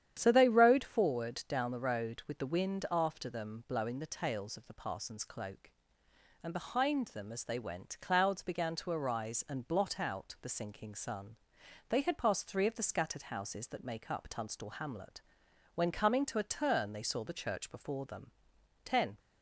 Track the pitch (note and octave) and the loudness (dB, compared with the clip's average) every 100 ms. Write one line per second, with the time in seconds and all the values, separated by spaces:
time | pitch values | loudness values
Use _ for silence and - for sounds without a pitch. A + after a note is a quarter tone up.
0 | _ - A#3+ A#3+ C4 A3+ A#3 C4+ - - | _ 4 8 8 8 10 10 10 4 2
1 | F3+ B2 A#2 A#2+ - C3+ B2 B2 B2+ A#2 | 4 4 -2 -6 -2 0 0 0 0 0
2 | A#2 A#2 - D3 C3+ E3+ F#3+ G3 - E3+ | 0 -6 -8 -6 0 0 0 -2 0 2
3 | D#3+ - B2+ A#2 G#2+ A2+ - B2 A2 B2+ | 2 0 -8 -6 -6 -8 -4 -2 0 -2
4 | D3+ - D#3+ G#2+ G#2 - - - A2 E2+ | -6 -4 -2 -2 -4 -10 -14 -8 -6 -6
5 | - G#2+ - - G2 - - _ _ _ | -6 -10 -10 -8 -8 -10 -20 _ _ _
6 | _ _ - _ E3 E3+ - B3 C4+ C#4+ | _ _ -20 _ -8 -8 -4 0 2 0
7 | A#3+ - G2+ A#2 - A#2+ G#2 F2+ - - | -2 -6 -8 -8 -4 -4 -4 -8 -10 -14
8 | - F#3 G3 F#3+ - F3 E3 E3 - E3 | 0 2 4 0 -6 -2 -2 -2 -4 -2
9 | C3+ A2+ A2 A#2 - C3+ A#2+ F3 G3 - | 0 -2 -2 -6 -4 -6 0 0 0 -2
10 | D#3 G2 - - C3 - G#2+ - G#2+ G#2 | -4 -4 -8 -12 -10 -8 -8 -8 -12 -8
11 | - G2+ G2+ A2 _ _ - - _ B3+ | -6 -6 -8 -18 _ _ -20 -20 _ 0
12 | C#4+ D#4+ A3+ G3 - F#3+ G3+ A3+ - - | 0 2 2 2 -2 2 2 0 -2 0
13 | D#3+ - - A2 G2 G#2 A#2 - B2+ A2+ | -2 -4 -6 -6 -4 -8 -8 -8 -8 -8
14 | - C3+ - - A2 - G#2 - D3+ G#2+ | -6 -8 -6 -8 -6 -8 -10 -8 -8 -8
15 | - - _ _ _ _ _ - F3 - | -12 -18 _ _ _ _ _ 0 0 4
16 | G#3+ B3 C#4+ A3 G#3 - D4+ F3 G#2 G#2+ | 2 4 2 -2 -4 -2 2 2 0 -4
17 | G#2+ B2 A2 - - G#2 - G#2+ - C#3 | -4 -4 -4 -4 -4 -4 -6 -10 -6 -6
18 | C3+ F2+ A#2+ _ _ _ _ _ - B3+ | -6 -10 -14 _ _ _ _ _ 0 0
19 | C3+ G2+ _ _ | 0 -6 _ _